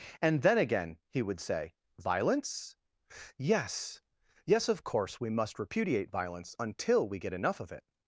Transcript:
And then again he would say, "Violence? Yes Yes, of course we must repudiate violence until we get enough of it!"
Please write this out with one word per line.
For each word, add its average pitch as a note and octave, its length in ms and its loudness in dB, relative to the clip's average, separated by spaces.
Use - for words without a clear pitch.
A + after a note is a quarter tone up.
And D#3+ 220 4
then G#3 160 6
again G2+ 400 2
he B2+ 140 0
would G2 180 -2
say, D#2+ 320 -2
"Violence? G#2 760 -2
Yes D3 640 -2
Yes, A3 240 4
of G#3+ 160 0
course - 380 -2
we A2+ 80 -2
must A2 280 -2
repudiate A2+ 520 0
violence F2+ 480 -6
until A#2+ 500 0
we F#2+ 120 -4
get F#2+ 120 -4
enough G#2+ 280 -2
of F2 120 -10
it!" - 120 -12